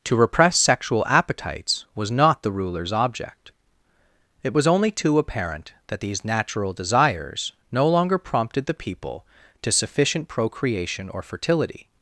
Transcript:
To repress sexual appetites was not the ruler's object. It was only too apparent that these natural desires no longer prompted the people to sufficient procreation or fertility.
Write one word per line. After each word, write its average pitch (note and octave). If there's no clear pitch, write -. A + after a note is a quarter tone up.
To B2+
repress E3
sexual -
appetites -
was G#2+
not C#3+
the G#2
ruler's F#2
object. -
It B2+
was D3
only G3
too D3+
apparent F2
that G#2
these G2+
natural G#2+
desires F#2
no C3
longer F3
prompted B2+
the E3
people D2
to A#2
sufficient -
procreation A2
or F#2+
fertility. -